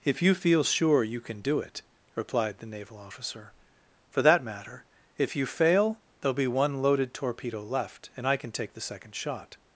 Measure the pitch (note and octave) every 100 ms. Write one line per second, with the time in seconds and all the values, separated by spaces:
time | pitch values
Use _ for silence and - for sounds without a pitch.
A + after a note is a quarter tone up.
0 | D#3 C3 F3+ F#3 F3 E3 C#3 - D#3+ C#3+
1 | A2 A#2+ - G#2 A2+ D3 E2 - _ _
2 | _ - G#2+ B2 A2 G2+ A2+ G#2+ G2+ G#2+
3 | G2+ - A#2+ A2+ G#2+ - _ _ _ _
4 | _ - C3+ E3+ A#2+ G2+ G2+ B2 _ _
5 | _ - C#3 C#3+ C3+ - E3 F#3 G#3+ A3
6 | _ _ C#3 C3 C3 B2+ C#3+ C#3 C3+ C#3
7 | C3 - C3 A#2 B2 G#2+ G#2+ C3 G#2 -
8 | - - B2+ C#3 A#2+ - A2 - - G2+
9 | A2 - D3 A#2 - - _